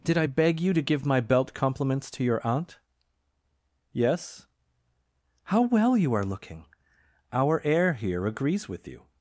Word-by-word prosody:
Did 165 0 +1
I 160 - +3
beg 160 +3 +1
you 190 +2 +2
to 165 - +2
give 145 -1 -1
my 135 -2 +2
belt 130 +2 +1
compliments 135 0 -2
to 130 - -6
your 115 -2 0
aunt? 135 +9 -3 1.1
Yes? - - -2 1.0
How 220 +6 +3
well 240 +1 +3
you 160 - +1
are 100 -2 0
looking! 80 -4 -10 0.7
our 140 +6 +2
air 170 +4 +3
here 95 - -4
agrees 145 - -2
with - - -12
you. - - -17
140 Hz, 155 wpm, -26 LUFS, 125-165 Hz, 1.1 s, I